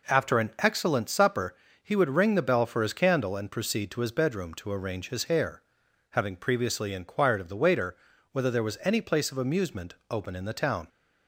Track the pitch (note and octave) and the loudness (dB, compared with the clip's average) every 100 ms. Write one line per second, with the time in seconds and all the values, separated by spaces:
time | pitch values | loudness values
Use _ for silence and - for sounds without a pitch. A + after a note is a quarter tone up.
0 | - C3+ - A#2+ A2 - - - F#3 C3+ | 4 2 4 0 0 0 0 2 0 0
1 | G#2+ - G3+ G3 F2+ _ _ _ - G#3 | 0 4 4 4 -6 _ _ _ -2 2
2 | D#3 C#3+ G#3+ G3 B2+ B2 A#2 A#2+ G#2+ - | 4 4 4 2 2 2 2 0 -2 2
3 | F3+ E3+ G2 G2 G2+ - A2 A2+ G2+ - | 4 4 0 -4 -6 -6 -4 -4 -4 -4
4 | A#2+ C3 D#3 G#2+ F2 D#2+ G#2+ G2 F#2+ F#2 | -2 0 0 0 -8 -10 -8 -6 -4 -6
5 | - A#2+ - E3 F#2+ - _ _ _ _ | -6 -8 0 0 0 -6 _ _ _ _
6 | _ - G2+ F#2 - B2 A#2+ - G#2 F#2+ | _ -2 -2 -4 0 0 0 -2 -4 -6
7 | F2 - C#3 G#2 F2 G2+ D#3+ D#3+ F2+ - | -6 0 2 2 -4 0 2 2 -2 -8
8 | _ _ _ C3+ B2+ A#2+ G#2+ - F#3 A3+ | _ _ _ -2 0 0 -2 -2 0 0
9 | - D#3 - C3 B2+ F3 F3 F#2+ F2 - | 0 -2 0 -2 -2 0 -2 -4 -10 -14
10 | _ A2+ G2 F2+ G2 - D3 G2 D#2+ _ | _ -6 -4 -6 -6 -2 -2 -2 -6 _
11 | _ _ | _ _